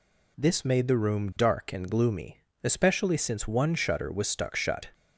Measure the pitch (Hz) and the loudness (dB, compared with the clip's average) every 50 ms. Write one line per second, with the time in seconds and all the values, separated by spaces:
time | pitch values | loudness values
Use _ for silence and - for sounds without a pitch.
0 | _ _ _ _ _ _ _ - 127 165 180 - - 131 131 127 123 127 131 117 | _ _ _ _ _ _ _ 0 2 2 2 2 0 2 2 2 4 4 2 2
1 | 107 107 107 104 104 98 - - 117 113 98 - - - - 95 92 90 110 113 | 4 2 0 0 -2 -4 0 4 4 4 4 2 -4 -8 -8 -8 -4 -2 2 2
2 | 120 120 107 82 65 - - _ _ _ _ _ - 123 - - - 185 185 - | 2 2 0 -2 -8 -10 -16 _ _ _ _ _ -4 -4 0 2 2 2 2 2
3 | - 185 170 143 - - 113 101 - - 110 120 139 160 170 - - - 87 - | 0 0 0 0 -2 -4 -4 -4 -4 -2 0 0 0 0 0 -2 0 -2 -2 -2
4 | 67 - - 98 101 - - - - - - - - - 64 - - - _ _ | -2 -4 -2 -2 -2 -2 -2 -4 -6 -4 -4 -4 -2 -2 -4 -4 -8 -18 _ _
5 | _ _ _ | _ _ _